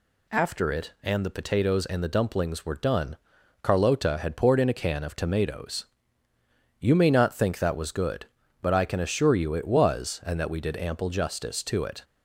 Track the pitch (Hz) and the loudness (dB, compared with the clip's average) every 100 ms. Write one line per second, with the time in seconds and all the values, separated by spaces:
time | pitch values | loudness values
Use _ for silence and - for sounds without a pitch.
0 | _ _ _ - 175 - 82 73 - _ | _ _ _ -2 -2 0 -2 -2 -6 _
1 | 98 101 95 - - 101 98 95 90 90 | -2 0 -2 -6 -2 2 2 2 0 -4
2 | 85 107 117 98 85 82 - 71 131 113 | 0 0 0 -2 -2 -4 -8 -4 0 0
3 | 73 80 _ _ _ _ - 95 104 135 | -2 -10 _ _ _ _ 2 4 4 4
4 | 82 78 85 78 123 131 127 120 90 73 | 0 -2 -6 2 2 4 2 0 -2 -2
5 | 76 - 85 101 101 78 - - - _ | -6 -4 0 0 0 -4 -10 -12 -12 _
6 | _ _ _ _ _ _ _ _ 110 170 | _ _ _ _ _ _ _ _ 2 4
7 | 170 131 120 - 101 85 87 69 78 - | 6 6 4 2 0 2 -2 -2 -6 -2
8 | 90 50 - _ _ _ 90 92 92 92 | -4 -4 -14 _ _ _ 0 2 2 -2
9 | 85 - 151 110 80 80 - 131 107 69 | -2 2 2 4 2 -2 0 4 4 2
10 | - - 85 82 78 82 78 76 87 82 | -8 -10 -6 -4 -4 -4 -6 -4 -6 -4
11 | 92 92 80 - - - - 101 64 - | -4 -2 -4 -4 -8 -8 -4 -4 -4 -10
12 | _ _ | _ _